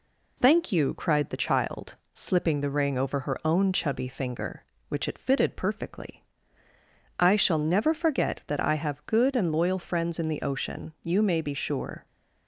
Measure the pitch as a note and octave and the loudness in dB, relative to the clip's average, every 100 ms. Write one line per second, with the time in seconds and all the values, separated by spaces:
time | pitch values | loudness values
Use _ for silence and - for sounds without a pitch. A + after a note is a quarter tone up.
0 | _ _ _ _ C4 E4+ - E3+ C#3 B2+ | _ _ _ _ 6 6 2 2 2 0
1 | - D3+ D3 C3 - C3 B2 - - - | 0 0 0 -4 0 0 0 -6 -10 -16
2 | _ - - F3+ F3 D3 C#3+ C#3+ C#3+ C3 | _ -12 0 0 2 0 0 0 0 0
3 | C3+ C#3 C#3 C3+ D#3 E3+ G3 F#3 D3+ C3+ | 0 -2 -2 -2 2 2 2 0 -2 -4
4 | B2+ - B2+ A#2+ - - _ _ _ D3 | -6 -4 -6 -4 -6 -8 _ _ _ -4
5 | - - - C4+ D3+ - F#3+ G#3+ - - | -4 -6 0 2 2 0 -4 -2 -8 -8
6 | - - _ _ _ _ _ _ _ _ | -14 -14 _ _ _ _ _ _ _ _
7 | _ - F3 G#3 - D#3+ D3+ F#3 D4+ D#4+ | _ 2 2 4 2 2 2 2 2 0
8 | E4 C4 C#3 - - D3+ - D3+ D3+ C#3 | 0 0 0 -2 -4 -2 0 0 -2 -6
9 | - A3 C4 B3+ F3 D#3 F3 F#3 - F3 | -2 2 2 2 0 2 0 -2 -2 -2
10 | E3+ E3+ D#3+ D#3 C#3 C#3 - - D#3+ - | -2 -2 -2 -2 -2 -4 -6 -8 -10 -10
11 | E3 F#3 G#3+ E3 D#3 C#3+ - C#3 B2+ - | -2 2 2 0 -2 -6 -4 -4 -4 -10
12 | _ _ _ _ | _ _ _ _